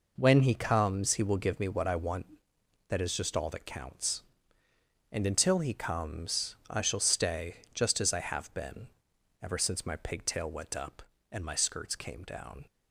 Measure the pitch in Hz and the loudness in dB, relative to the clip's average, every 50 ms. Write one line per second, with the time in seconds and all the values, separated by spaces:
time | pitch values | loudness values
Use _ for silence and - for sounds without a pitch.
0 | _ _ _ - 127 131 135 139 135 127 113 - - - 120 110 107 98 95 98 | _ _ _ 4 8 8 10 10 8 6 4 2 2 4 6 6 6 4 2 0
1 | 98 - - - 107 98 101 98 - 120 104 - 101 95 - 92 87 92 90 82 | 0 0 2 2 2 2 2 2 2 0 0 2 -2 0 0 0 0 2 0 0
2 | 82 85 90 92 - - - _ _ _ _ _ _ _ _ _ _ _ 101 92 | 0 -2 -4 -4 -6 -10 -18 _ _ _ _ _ _ _ _ _ _ _ -2 0
3 | 90 87 - - 87 - - 82 78 80 80 - - - - 82 64 64 - - | 0 0 -2 -2 -4 0 0 0 -2 -2 -6 -8 -10 -10 -10 -10 -10 -10 -10 -4
4 | - - - - - _ _ _ _ _ _ _ _ _ _ _ _ _ _ _ | -4 -4 -4 -4 -8 _ _ _ _ _ _ _ _ _ _ _ _ _ _ _
5 | _ _ - 110 98 98 98 - - 180 190 185 160 135 - - - - 85 85 | _ _ -4 0 0 2 2 4 4 4 4 2 2 -2 -4 -4 -4 -4 -4 -4
6 | 80 76 76 82 85 - - - - - - _ _ - - 113 104 - - 101 | -4 -6 -6 -8 -6 -2 -2 -2 -2 -4 -10 _ _ -6 -4 -2 0 0 0 2
7 | - - - - - 87 82 82 85 85 - - - _ _ - 117 107 - - | 2 2 2 2 0 -2 -2 -4 -6 -10 -12 -16 -20 _ _ -2 0 2 2 2
8 | 104 95 - 87 - - - 76 - - - - 71 67 - - 123 - _ _ | 2 0 0 -2 -4 -4 -6 -6 -6 -6 -8 -8 -8 -8 -10 -14 -16 -16 _ _
9 | _ _ _ _ _ _ _ _ - 92 90 90 - - 95 - - 90 78 - | _ _ _ _ _ _ _ _ -6 -4 -2 0 0 0 -2 -4 -4 -6 -6 -6
10 | - - 90 85 - - - 90 80 78 76 76 82 - - - 69 73 _ - | -6 -6 -8 -4 -4 -4 -4 -4 -4 -4 -6 -8 -6 -4 -4 -4 -4 -8 _ -18
11 | - _ _ _ _ _ - 107 87 78 76 - - - - - - - - - | -20 _ _ _ _ _ -10 -8 -6 -4 0 0 0 0 -2 -8 -8 -8 -8 -8
12 | - - 60 62 87 - - - - - - - 139 _ _ _ _ _ | -8 -12 -10 -12 -12 -10 -10 -10 -10 -12 -14 -16 -18 _ _ _ _ _